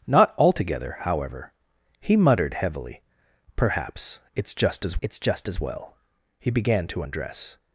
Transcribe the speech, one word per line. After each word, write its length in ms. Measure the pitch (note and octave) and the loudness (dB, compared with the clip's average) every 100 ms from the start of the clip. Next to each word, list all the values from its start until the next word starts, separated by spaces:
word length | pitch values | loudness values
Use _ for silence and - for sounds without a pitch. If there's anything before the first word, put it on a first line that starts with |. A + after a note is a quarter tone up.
| - | 4
Not 260 | C#3+ A3 - | 4 4 6
altogether, 600 | D#3+ - F2+ C2 B1 - | 4 4 -2 -2 -6 -6
however. 520 | F2 D#2+ C2+ B1+ - _ _ _ _ _ | -2 -2 -2 -8 -14 _ _ _ _ _
He 160 | - | 2
muttered 400 | G#3+ E3 A2 D#2+ | 6 6 6 2
heavily: 480 | - F2+ D2 A#1+ - _ _ _ _ _ | -2 -4 -4 -10 -14 _ _ _ _ _
"Perhaps 640 | - A2+ - C2 - - - _ | 0 0 0 -6 -10 -12 -12 _
it's 200 | - - | -8 -8
just 280 | - G#2 - | 0 0 2
as 140 | F#2+ F#2 | -4 -2
it's 180 | G#2 - | -6 -2
just 260 | A#2+ - - | -2 -2 -4
as 140 | F2 | -4
well." 380 | C#2 - - _ _ _ _ _ | -4 -6 -12 _ _ _ _ _
He 120 | B2+ | -2
began 360 | A#2 G#2+ G#2+ E2+ | 0 2 0 -2
to 160 | F2+ | -6
undress. 560 | D2+ D#2 C2+ - - - _ | -6 -6 -8 -10 -12 -16 _